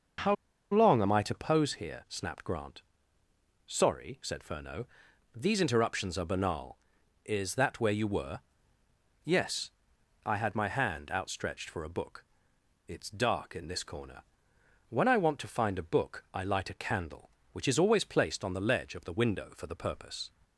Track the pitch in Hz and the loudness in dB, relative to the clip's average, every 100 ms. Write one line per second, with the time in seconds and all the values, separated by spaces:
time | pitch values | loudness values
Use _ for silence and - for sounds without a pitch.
0 | _ - 202 202 _ _ _ 202 220 127 | _ -2 0 0 _ _ _ 6 8 8
1 | 98 104 101 - - 160 147 - 80 65 | 6 4 4 -4 2 4 4 -2 -8 -10
2 | - - 87 71 - 85 69 - _ _ | -12 -8 -8 -8 -4 -4 -6 -16 _ _
3 | _ _ _ _ _ _ _ - 170 69 | _ _ _ _ _ _ _ 2 2 2
4 | 67 - - 76 - 76 69 76 127 - | -12 -12 -8 -8 -6 -8 -6 -8 -10 -14
5 | - _ _ 113 160 214 160 117 113 - | -20 _ _ -4 0 2 4 4 2 0
6 | 95 87 85 95 95 78 64 - _ _ | -4 -4 0 2 2 0 -8 -18 _ _
7 | _ _ - 104 95 - 131 - 110 107 | _ _ -4 -4 -2 0 0 2 0 2
8 | 110 95 69 95 _ _ _ _ _ _ | 0 -2 -4 -10 _ _ _ _ _ _
9 | _ _ - 175 - - - _ _ _ | _ _ 0 0 0 -6 -8 _ _ _
10 | _ _ 113 104 110 110 104 139 120 76 | _ _ -4 0 0 0 -2 0 -2 -4
11 | - 95 - - 90 - - 87 78 85 | -6 -6 -6 -6 -6 -6 -10 -8 -6 -6
12 | - - _ _ _ _ _ _ - 82 | -6 -12 _ _ _ _ _ _ -14 -14
13 | - 101 120 90 - 90 82 90 - 76 | -12 -2 0 0 -4 -10 -8 -8 -8 -12
14 | 67 65 _ _ _ _ _ _ _ 123 | -12 -18 _ _ _ _ _ _ _ 0
15 | 240 240 160 143 - - 110 92 82 143 | 4 4 2 0 -6 0 0 0 0 0
16 | - - _ 98 95 98 - - - 107 | 0 -10 _ -6 0 0 -2 -8 -4 -2
17 | 80 73 - _ _ - 143 127 196 214 | -4 -10 -18 _ _ -4 0 4 4 4
18 | - - 92 - 98 92 104 113 - 85 | 2 2 0 -2 -4 -2 0 0 -2 -12
19 | - 87 120 85 67 - 80 - 92 76 | -6 2 2 0 -8 -12 -12 -6 -4 -6
20 | - - - _ _ | -10 -12 -14 _ _